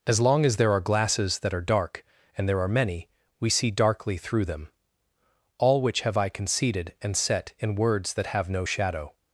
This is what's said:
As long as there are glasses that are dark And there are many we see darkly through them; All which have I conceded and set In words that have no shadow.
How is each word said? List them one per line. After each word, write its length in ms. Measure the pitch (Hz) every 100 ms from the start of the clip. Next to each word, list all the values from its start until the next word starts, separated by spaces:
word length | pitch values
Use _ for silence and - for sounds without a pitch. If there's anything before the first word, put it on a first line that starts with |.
| -
As 120 | 110
long 260 | 120 147
as 120 | 147 107
there 140 | 113
are 100 | 101
glasses 580 | 90 104 107 - 95 -
that 140 | 101
are 80 | 90
dark 420 | 87 107 85 - _ _ _
And 140 | - 98
there 100 | 95
are 80 | 92
many 400 | 120 113 85 - _ _ _
we 100 | 113
see 220 | - 120
darkly 460 | 101 110 107 - 92
through 280 | - 113
them; 240 | 87 78 76 _ _ _ _ _ _ _ _ _
All 240 | 127 139
which 180 | 127 -
have 160 | 117 104
I 100 | 98
conceded 680 | - 98 - 131 98 85 _
and 120 | 107
set 380 | 95 - 101 - _
In 160 | 107
words 400 | 101 113 104 92
that 100 | -
have 240 | 98 104 90
no 160 | 95
shadow. 500 | 92 - 95 82 73 _ _